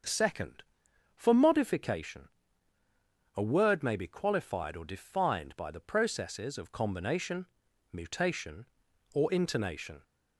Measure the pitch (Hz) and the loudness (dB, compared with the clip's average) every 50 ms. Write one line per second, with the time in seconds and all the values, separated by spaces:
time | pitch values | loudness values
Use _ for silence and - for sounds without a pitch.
0 | - - - - - - - - 95 64 58 - - _ _ _ _ _ _ _ | -6 -6 0 0 0 0 0 -4 -8 -8 -8 -20 -20 _ _ _ _ _ _ _
1 | _ _ _ _ - 233 233 247 277 320 320 311 269 - 185 147 - - 104 82 | _ _ _ _ 4 6 8 10 8 8 8 6 2 2 -2 -2 0 -2 -2 -2
2 | 78 - - - 67 - _ _ _ _ _ _ _ _ _ _ _ _ _ _ | -4 -10 -14 -16 -20 -20 _ _ _ _ _ _ _ _ _ _ _ _ _ _
3 | _ _ _ _ _ _ _ 101 104 107 131 180 220 214 202 156 139 123 107 92 | _ _ _ _ _ _ _ -2 0 2 4 4 6 6 4 2 2 0 0 0
4 | 92 - - - - 202 208 180 - - - 92 78 76 80 82 82 78 95 - | -4 -8 -8 -2 0 0 0 0 -2 -2 -4 -4 -4 -4 -6 -10 -10 -10 -10 -12
5 | - - - 190 185 160 113 85 73 69 - - 85 76 - 80 _ - - 214 | -12 -6 -2 0 2 2 2 0 -4 -8 -10 -8 -8 -8 -8 -12 _ -2 0 0
6 | 226 180 - - 95 - - - 101 135 143 - 92 - - - 113 104 95 90 | 0 0 -2 -6 -8 -8 -8 -8 -8 -8 -8 -10 -12 -12 -4 -2 -2 -2 0 -2
7 | 90 110 151 180 - - 175 180 185 _ _ _ _ _ _ _ _ _ - 90 | -2 -2 -2 -2 -4 -6 -6 -8 -8 _ _ _ _ _ _ _ _ _ -12 -10
8 | 85 - - - 175 180 160 - - 82 76 - 127 _ _ _ _ _ _ _ | -10 -10 -4 -2 -2 -2 -2 -4 -10 -10 -14 -16 -18 _ _ _ _ _ _ _
9 | _ _ - 143 151 165 185 180 180 - - 123 104 92 78 - - - 80 71 | _ _ 0 0 0 2 2 0 0 0 0 -2 -2 -2 -4 -8 -12 -14 -14 -18
10 | _ _ _ _ _ _ _ | _ _ _ _ _ _ _